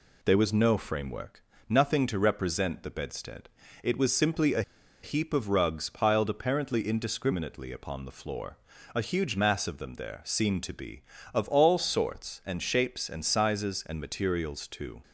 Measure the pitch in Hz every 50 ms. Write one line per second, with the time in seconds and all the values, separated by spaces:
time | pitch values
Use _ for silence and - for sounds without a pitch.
0 | _ - - - _ - 95 101 110 98 107 107 113 117 110 95 - - - 71
1 | 71 65 60 52 50 - _ - _ _ _ - _ - 110 131 143 - 156 143
2 | 131 117 110 95 101 107 101 - 98 87 82 - 95 87 78 - - 78 - 78
3 | 73 67 - - - - 57 - - - _ _ - - - - - 117 123 123
4 | 135 123 - - 156 160 160 - 156 147 - 107 104 _ _ _ _ _ _ _
5 | - - - 151 156 - - 139 110 101 98 95 87 82 80 78 - - - -
6 | 113 107 107 110 110 101 101 - - 127 135 147 143 135 123 117 78 101 110 113
7 | 117 110 - - - 139 98 90 78 71 - - 65 64 62 - - - 71 67
8 | 67 65 - - - 73 67 58 50 50 - _ _ _ - - - - - 120
9 | 110 - - 185 196 147 - 98 104 104 101 95 - - 76 65 69 65 62 -
10 | 62 55 52 - - - - - 113 104 98 90 - - - - 67 57 53 64
11 | _ - - - - - - 117 104 - - 143 151 165 180 165 - - - 110
12 | 82 52 - - - - - - _ 95 90 85 - - - 123 127 123 - -
13 | - - - 80 78 - - 110 107 107 107 101 104 101 95 - - - 82 78
14 | 73 71 - - 98 95 87 85 80 73 73 71 - - - - 71 62 55 57
15 | - _